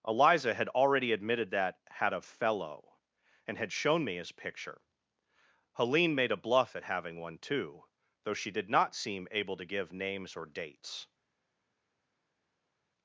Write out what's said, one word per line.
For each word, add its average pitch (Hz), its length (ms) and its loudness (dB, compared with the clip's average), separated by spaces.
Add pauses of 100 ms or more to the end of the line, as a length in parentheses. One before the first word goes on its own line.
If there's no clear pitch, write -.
Eliza 131 480 6
had 107 140 0
already 131 420 4
admitted 107 400 0
that 95 280 0 (120)
had 104 200 0
a 92 100 -2
"fellow," 95 760 -4 (480)
and 104 120 -6
had 104 140 -4
shown 156 320 2
me 101 120 -4
his 87 160 -8
picture. - 500 -12 (920)
Helene 151 420 2
made 127 160 2
a 101 60 2
bluff 117 380 2
at 87 80 -8
having 87 360 -4
one, 82 180 -10
too, 82 480 -4 (380)
though 107 100 -2
she 104 180 -6
did 95 180 -4
not 156 260 2
seem 95 360 -6
able 101 240 -2
to 90 100 -10
give 90 280 -4
names 95 460 -6
or 82 80 -8
dates. 76 640 -12 (2000)